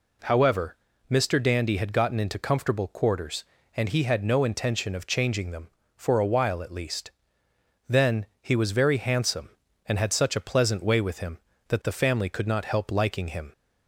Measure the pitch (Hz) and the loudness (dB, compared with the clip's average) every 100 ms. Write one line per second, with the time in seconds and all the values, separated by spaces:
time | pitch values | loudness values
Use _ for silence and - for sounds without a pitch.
0 | _ _ - 120 139 101 82 - _ _ | _ _ 0 4 4 2 -4 -10 _ _
1 | _ 131 - 147 123 120 113 98 101 110 | _ 0 2 2 2 2 2 0 0 0
2 | 117 113 104 104 - 139 - 107 95 - | 0 0 -2 -4 -2 0 0 -2 -4 0
3 | 120 92 78 - - _ _ - 107 156 | 0 0 -4 -10 -12 _ _ -4 0 0
4 | 123 113 104 131 127 107 127 117 104 92 | 0 0 2 2 2 0 -2 -2 -4 -6
5 | - - 127 104 87 82 82 _ _ _ | -4 -2 0 -2 -4 -8 -12 _ _ _
6 | - 117 104 123 123 87 87 90 82 - | 0 2 4 2 0 -2 -6 -8 -8 -10
7 | - _ _ _ _ _ _ _ - 131 | -10 _ _ _ _ _ _ _ 0 2
8 | 135 113 101 _ - 120 107 104 139 135 | 4 0 -4 _ -2 0 2 2 2 2
9 | 127 123 113 - 73 _ _ _ - 101 | 0 0 0 -4 -12 _ _ _ -2 0
10 | 107 - 139 - - 131 113 101 92 113 | 0 2 0 0 0 2 2 0 2 2
11 | 95 - 87 82 _ _ _ 113 - - | 0 -4 -8 -10 _ _ _ -2 -2 0
12 | 131 123 95 - 104 110 - 107 - 101 | 0 2 0 -2 -2 -2 0 -4 0 0
13 | 107 - 87 85 76 _ _ _ | 0 -2 -6 -8 -10 _ _ _